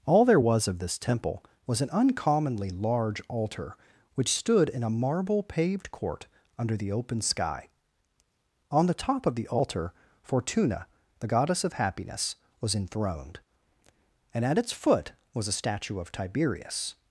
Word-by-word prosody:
All 200 +8 +8
there 235 -4 +9
was 115 -3 +5
of 95 -3 -2
this 90 -2 -2
temple 120 -1 -2 0.2
was 125 +1 +1
an 140 - -1
uncommonly 150 - +2
large 110 +3 -1
altar, 110 -3 -5 0.4
which 130 -3 +3
stood 220 -9 +4
in 125 - -5
a 115 - -1
marble 170 - +1
paved 185 +2 -2
court - - -7 0.3
under 115 -2 -1
the 100 -1 -5
open 120 +1 -3
sky. - - 0 1.0
On 155 +4 +5
the 175 - +2
top 265 - -1
of - - +3
the 115 -2 -4
altar, 85 +3 -1 0.3
Fortuna, - - 0 0.3
the - - -5
goddess 180 +1 +2
of 180 - -1
happiness, 95 -3 -2 0.3
was 110 -2 +1
enthroned, 95 -6 -4 1.0
and 120 +1 0
at 145 - +3
its 240 0 0
foot 285 - +2 0.2
was 115 -4 -2
a 105 - -2
statue 100 0 -2
of 90 0 -9
Tiberius. 95 -1 -3
120 Hz, 155 wpm, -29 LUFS, 105-170 Hz, 1.0 s, there